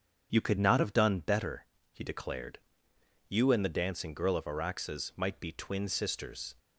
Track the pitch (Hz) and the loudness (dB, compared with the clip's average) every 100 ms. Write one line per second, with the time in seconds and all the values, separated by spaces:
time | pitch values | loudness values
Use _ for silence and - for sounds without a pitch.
0 | _ _ _ 113 - 98 101 98 107 110 | _ _ _ 0 2 4 6 4 4 4
1 | 107 95 82 104 80 64 _ _ _ - | 4 2 2 0 0 -6 _ _ _ -10
2 | - - - 67 60 - _ _ _ _ | -8 -6 -6 -6 -8 -14 _ _ _ _
3 | _ _ _ 101 131 117 95 82 90 90 | _ _ _ 2 4 4 2 0 -2 -2
4 | 80 76 90 87 76 76 82 - - 73 | -8 0 0 2 -2 -2 -2 -4 -6 -6
5 | - - 95 - 85 - - 98 101 - | -8 -4 -4 -4 -8 -8 -6 -4 -2 -2
6 | 101 - 62 - - - _ | -4 -4 -10 -10 -14 -14 _